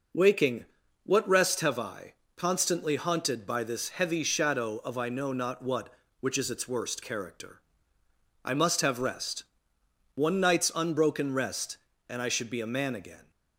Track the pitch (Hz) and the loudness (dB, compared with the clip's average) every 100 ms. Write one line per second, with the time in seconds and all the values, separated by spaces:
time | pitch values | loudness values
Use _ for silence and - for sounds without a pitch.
0 | _ 151 196 196 139 117 - _ _ _ | _ 6 6 6 2 2 -10 _ _ _
1 | - 202 190 185 175 - 151 120 104 95 | 2 2 6 4 4 2 0 -2 -6 -10
2 | 90 _ _ - 175 185 - 175 156 139 | -18 _ _ -4 -2 0 0 0 0 -2
3 | 170 170 165 117 104 120 113 117 - - | 0 0 0 -4 -4 -4 -4 -4 -6 -2
4 | 175 165 143 - 151 135 113 110 135 123 | 0 0 0 0 2 0 -2 -4 -6 -4
5 | 120 123 139 131 123 131 127 123 104 - | -4 -4 -4 -2 -4 -4 -2 -2 -4 -18
6 | _ _ 131 139 123 113 - 123 98 - | _ _ -2 -2 -2 -4 -4 -4 -4 -8
7 | - 110 87 - 95 - _ _ _ _ | -6 -6 -8 -12 -18 -18 _ _ _ _
8 | _ _ _ _ - 139 170 - 151 123 | _ _ _ _ -2 2 2 4 2 0
9 | 127 - - - - _ _ _ _ _ | -4 -4 -8 -8 -12 _ _ _ _ _
10 | _ - 156 190 180 175 - 160 165 151 | _ 0 0 4 4 4 2 0 0 4
11 | 156 147 143 131 117 - - - _ _ | 2 2 -2 0 -2 -4 -8 -10 _ _
12 | - 123 123 - 120 120 110 127 139 113 | -10 -6 -2 -2 -2 -4 -2 -2 -2 -4
13 | 87 85 - _ _ | -10 -20 -20 _ _